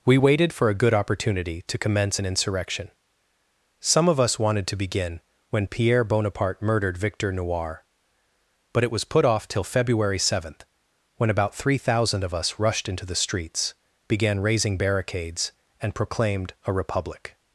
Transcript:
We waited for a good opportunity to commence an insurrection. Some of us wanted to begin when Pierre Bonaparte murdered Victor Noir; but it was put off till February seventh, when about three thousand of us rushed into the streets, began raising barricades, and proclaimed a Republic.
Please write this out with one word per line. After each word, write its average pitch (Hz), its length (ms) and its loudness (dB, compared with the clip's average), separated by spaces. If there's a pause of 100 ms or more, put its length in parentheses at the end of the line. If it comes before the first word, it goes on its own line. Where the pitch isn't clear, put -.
We 127 140 6
waited 143 380 4
for 117 160 2
a 104 40 0
good 113 200 4
opportunity 92 720 -2
to - 100 -6
commence 101 440 0
an 101 60 -2
insurrection. 92 680 -4 (880)
Some 165 280 4
of 151 120 4
us 120 180 2
wanted 107 300 0
to 104 80 -4
begin 90 460 -4 (280)
when 107 160 0
Pierre 117 380 2
Bonaparte 104 580 -2
murdered 98 380 0
Victor 104 320 -2
Noir; 85 520 -4 (880)
but 117 100 2
it 117 80 -2
was 107 120 -4
put 156 220 2
off 110 220 2
till 95 160 -2
February 110 560 0
seventh, 82 460 -4 (500)
when 110 160 2
about 101 240 0
three 139 240 0
thousand 113 440 0
of 87 80 -4
us 82 280 -4
rushed 107 280 0
into 92 200 -6
the 90 80 -6
streets, - 580 -4 (340)
began 104 320 0
raising 104 380 0
barricades, 90 800 -4 (280)
and 107 140 -4
proclaimed 101 600 -2 (100)
a 98 80 -2
Republic. 90 640 -6 (180)